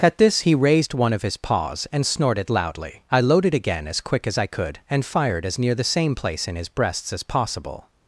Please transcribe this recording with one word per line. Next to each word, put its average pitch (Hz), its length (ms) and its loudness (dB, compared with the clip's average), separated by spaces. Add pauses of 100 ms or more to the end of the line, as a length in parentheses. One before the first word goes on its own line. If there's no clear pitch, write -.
At 175 140 4
this 220 240 6
he 165 140 6
raised 147 400 2
one 120 180 2
of 104 80 -2
his 101 160 -4
paws 98 540 -2
and 143 160 0
snorted 113 420 0
loudly. 82 600 -4
I 127 100 4
loaded 165 320 4
again 87 340 -2
as - 140 -6
quick - 240 -2
as 107 100 -2
I 104 120 0
could, - 320 -6 (100)
and 139 160 0
fired 127 400 0
as 95 140 -4
near 123 160 0
the 123 80 -4
same 160 320 0
place - 340 -4
in 90 80 -6
his 85 140 -6
breasts - 420 -2
as - 120 -8
possible. - 680 -6 (180)